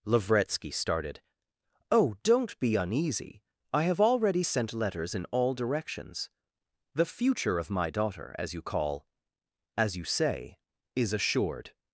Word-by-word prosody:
Lavretsky 110 -2 +2
started. - - -2 0.7
"Oh, 105 - +5
don't 240 -1 +4
be 120 -4 +2
uneasy! 110 - -1 0.3
I 150 - +4
have 180 +3 +2
already 215 -5 +4
sent 120 -8 0
letters 95 -7 -3
in 90 -4 -4
all 125 +1 +1
directions. 130 +6 -4 0.6
The 165 +4 +3
future 245 - +1
of 85 - -4
my 90 -4 0
daughter, 105 +2 -3
as - - -4
you - - -7
call 75 -1 -3 0.7
as 105 -5 +2
you 85 - -7
say - - -1 0.4
is 115 -5 0
assured. 105 - 0
115 Hz, 135 wpm, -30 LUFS, 100-160 Hz, 0.7 s, Oh